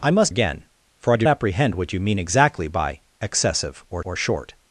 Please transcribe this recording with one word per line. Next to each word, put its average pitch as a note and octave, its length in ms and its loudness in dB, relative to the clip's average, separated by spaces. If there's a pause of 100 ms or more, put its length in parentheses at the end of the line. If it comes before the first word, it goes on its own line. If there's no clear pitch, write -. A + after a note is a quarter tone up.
I C#3 60 2
must F#3+ 240 2
again, F#2+ 380 -2 (340)
for A#2+ 140 2
I A#2+ 60 6
do D3+ 100 2
apprehend A#2 460 2
what F2+ 180 -4
you F#2+ 80 -4
mean G2+ 180 0
exactly F#2 500 2
by D2+ 340 -4 (180)
"excessive" F2 720 -4
or F2 140 -8
or F2+ 120 -8
"short." E2 380 -4 (180)